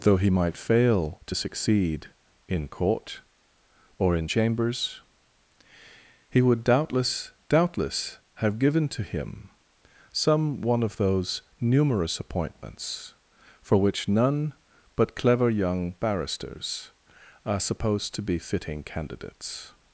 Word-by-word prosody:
Though 100 -2 +6
he 100 +1 +3
might 85 -3 +2
fail 115 -9 +3
to - - -6
succeed 95 -8 0 0.4
in 80 -6 -3
court - - -2 0.7
or 90 -2 +3
in 80 -1 -2
chambers, 115 +5 0 1.3
he 125 - +5
would 120 -2 +4
doubtless 130 0 +2 0.2
doubtless 170 +3 +1 0.2
have 110 0 -1
given 145 +3 +3
to 120 - -5
him 95 - -8 0.6
some 155 -3 +2
one 120 +1 +2
of 110 -2 -2
those 95 -3 0 0.2
numerous 120 - +3
appointments - - -7 0.5
for - - +4
which 100 0 +1
none 140 +8 +2 0.4
but - - +2
clever 120 0 +4
young 90 -5 0
barristers 90 - -4 0.5
are 100 -3 -1
supposed 105 +1 -1
to 105 - -4
be 90 -4 -1
fitting 75 -2 -5
candidates. - - -9
110 Hz, 115 wpm, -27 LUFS, 95-125 Hz, 1.3 s, Though